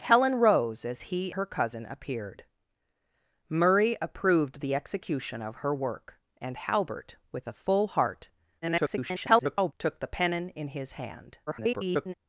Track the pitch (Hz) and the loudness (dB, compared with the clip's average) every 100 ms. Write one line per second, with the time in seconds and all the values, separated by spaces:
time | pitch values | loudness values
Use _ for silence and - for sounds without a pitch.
0 | - 240 262 254 226 165 117 110 120 123 | 6 4 4 6 6 6 2 -4 -6 -6
1 | - 180 185 190 196 - 117 113 110 - | -4 -4 -4 -6 -6 -2 -2 -2 -10 -12
2 | - 120 101 - - _ _ _ _ _ | -6 -6 -6 -12 -20 _ _ _ _ _
3 | _ _ _ _ _ 160 175 196 220 233 | _ _ _ _ _ 2 4 6 4 0
4 | 170 - 190 175 139 139 139 135 - 190 | -6 0 4 4 2 -4 -2 -2 -2 -6
5 | - 143 - 117 110 113 143 143 131 104 | -4 -4 -4 -8 -10 -4 -4 0 -2 -4
6 | - _ _ _ 127 127 - 208 180 107 | -12 _ _ _ -10 -6 0 0 0 -6
7 | - - _ 131 117 - - 196 208 - | -10 -20 _ -10 -10 -8 2 2 2 2
8 | 110 - - _ _ _ 165 165 147 135 | 0 -2 -18 _ _ _ -2 0 0 -2
9 | 127 185 - 226 147 - 185 _ 160 - | -4 -6 4 4 4 0 0 _ -4 -2
10 | 139 - 180 175 180 156 147 135 135 - | -8 0 0 0 -4 -8 -6 -6 -6 -8
11 | 117 - - - - 151 220 220 185 170 | -10 -12 -16 -12 -10 -4 -2 -2 -2 -2
12 | 185 180 | -2 -12